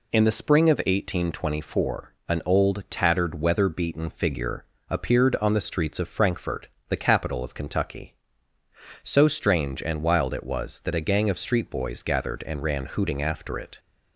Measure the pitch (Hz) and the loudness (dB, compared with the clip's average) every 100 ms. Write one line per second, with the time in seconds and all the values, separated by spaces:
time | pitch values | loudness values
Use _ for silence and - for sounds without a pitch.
0 | _ 110 110 - - 147 165 147 - 95 | _ 2 4 2 4 4 6 2 2 0
1 | - 90 85 - 78 76 - 101 69 58 | 0 0 -2 -2 -2 -2 -2 0 0 -4
2 | - _ - 85 87 95 98 98 - - | -10 _ -4 -2 4 4 4 0 -6 0
3 | 87 85 87 78 82 87 98 - 85 80 | 0 2 0 0 0 2 0 0 -4 -4
4 | 82 - 85 64 60 53 _ _ _ - | -6 -2 -2 -2 -4 -6 _ _ _ -6
5 | - 120 127 - 104 107 - - 78 - | 2 4 4 2 2 2 0 -2 -2 -2
6 | 85 - 101 85 - 58 - _ _ 92 | -6 0 0 0 -6 -8 -10 _ _ -2
7 | - 107 73 65 64 - 71 78 71 53 | 2 2 0 -4 -6 -8 -4 -4 -4 -8
8 | 52 _ _ _ _ _ _ _ - - | -16 _ _ _ _ _ _ _ -20 -14
9 | - 139 151 - 107 85 69 67 76 78 | 0 4 4 4 2 2 0 -4 -4 -2
10 | 78 85 67 65 64 64 58 - - 85 | 2 2 2 -4 -4 -6 -6 -6 -4 -2
11 | 78 101 107 92 - 120 - 67 62 64 | 0 0 0 0 0 0 0 -4 -4 -4
12 | - 69 65 58 - 73 76 69 67 - | -2 -2 -2 -8 -6 -4 -2 -2 -4 -2
13 | 85 71 73 78 - 117 98 - _ _ | -2 -2 -4 -4 -6 -8 -8 -18 _ _
14 | _ | _